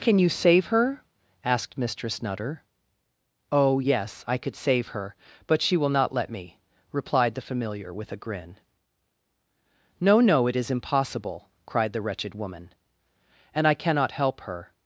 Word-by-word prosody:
"Can 225 Hz, -4 st, +5 dB
you 180 Hz, -2 st, +6 dB
save 175 Hz, +2 st, +5 dB
her?" 240 Hz, +5 st, +2 dB, 0.4 s
asked 125 Hz, -1 st, -1 dB
Mistress 115 Hz, -4 st, -4 dB
Nutter. 110 Hz, +9 st, -6 dB, 0.9 s
"Oh! 140 Hz, -2 st, +4 dB
yes, 130 Hz, -6 st, -1 dB
I 125 Hz, +1 st, 0 dB
could -, -, -7 dB
save 125 Hz, -4 st, +1 dB
her, 100 Hz, -2 st, -8 dB, 0.3 s
but 155 Hz, -1 st, +2 dB
she 180 Hz, -, +3 dB
will 145 Hz, -3 st, +1 dB
not 135 Hz, -1 st, +2 dB
let 125 Hz, -3 st, -3 dB
me," 90 Hz, -6 st, -11 dB, 0.3 s
replied 130 Hz, -4 st, +1 dB
the 130 Hz, -, -6 dB
familiar, 105 Hz, -8 st, -6 dB
with 105 Hz, +3 st, -10 dB
a 100 Hz, -, -7 dB
grin. 95 Hz, -4 st, -10 dB, 1.4 s
"No 200 Hz, +4 st, +7 dB
no 165 Hz, -, +6 dB
it 125 Hz, -, -1 dB
is 125 Hz, 0 st, -1 dB
impossible," 135 Hz, +1 st, -3 dB, 0.2 s
cried 110 Hz, -2 st, 0 dB
the 115 Hz, -, -3 dB
wretched 105 Hz, -1 st, -5 dB
woman. 95 Hz, -5 st, -10 dB, 0.8 s
"And 155 Hz, +1 st, +3 dB
I 155 Hz, -, +6 dB
cannot 145 Hz, -4 st, +1 dB
help 135 Hz, -2 st, -1 dB
her." 90 Hz, -3 st, -10 dB
125 Hz, 160 wpm, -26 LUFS, 105-145 Hz, 1.4 s, No